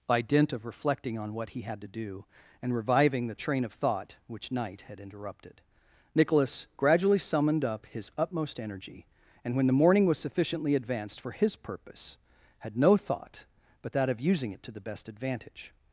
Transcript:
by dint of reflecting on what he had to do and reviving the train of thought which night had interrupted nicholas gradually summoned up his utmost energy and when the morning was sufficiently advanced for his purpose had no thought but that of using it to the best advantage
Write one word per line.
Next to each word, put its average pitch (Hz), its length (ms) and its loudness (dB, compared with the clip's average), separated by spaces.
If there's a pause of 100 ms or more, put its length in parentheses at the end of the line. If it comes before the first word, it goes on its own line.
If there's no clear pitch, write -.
by 120 140 4
dint 147 300 4
of 113 140 -8
reflecting 120 520 -4
on 107 160 -6
what 113 160 -8
he 123 120 -10
had 104 200 -8
to 104 60 -14
do 101 380 -10 (360)
and 123 140 -2
reviving 123 520 4
the 107 80 -6
train 135 280 -2
of 113 100 -6
thought 107 420 -2 (120)
which 113 240 -12
night 110 320 -6
had 101 180 -16
interrupted 101 600 -12 (540)
nicholas 151 520 4 (100)
gradually 175 420 4
summoned 151 440 0
up 110 220 -4
his - 320 -10
utmost 156 420 -4
energy 98 480 -12 (380)
and 120 100 -4
when 131 120 2
the 127 60 4
morning 185 340 6
was 160 100 2
sufficiently 156 580 -2
advanced 113 460 -4
for 123 140 -8
his - 240 0
purpose - 600 -12 (420)
had 107 180 -8
no 175 200 6
thought - 500 -6 (360)
but 123 100 -10
that 135 160 0
of 117 120 -4
using 139 320 0
it 95 140 -12
to 120 80 -12
the 107 80 -12
best 104 280 -10
advantage 117 680 -8 (180)